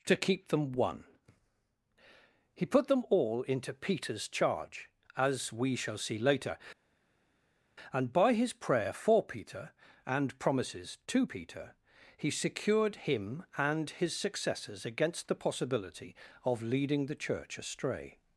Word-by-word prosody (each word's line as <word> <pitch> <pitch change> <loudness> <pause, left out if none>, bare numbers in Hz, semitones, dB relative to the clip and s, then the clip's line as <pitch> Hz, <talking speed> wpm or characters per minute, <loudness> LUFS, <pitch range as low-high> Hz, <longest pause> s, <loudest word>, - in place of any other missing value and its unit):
To 190 - +7
keep 190 0 +1
them 150 -4 +1
one. 125 -1 0 1.5
He 180 - -1
put 270 +7 +5
them 270 -4 +4
all 125 - +3
into 130 -2 -2
Peter's - - -3
charge, - - -1 0.3
as 130 -2 +1
we 125 +3 0
shall 115 -2 -3
see 110 +2 -3
later, 135 +4 +2 1.4
and 130 -2 0
by 210 +8 +7
His 240 +1 +2
prayer - - +1
for 220 -2 +5
Peter 115 - -11 0.3
and 130 0 0
promises 120 - -1
to 255 +1 +3
Peter - - -7 0.4
He - - -1
secured 215 0 +1
him 135 - -2
and 150 +1 +1
his 175 -4 -1
successors 100 -2 -3
against 155 +8 -1
the 190 - +1
possibility 125 - -3 0.3
of 125 -3 0
leading 140 +4 +1
the 150 - -6
Church - - -4
astray. - - -5
140 Hz, 130 wpm, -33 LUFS, 125-185 Hz, 1.5 s, To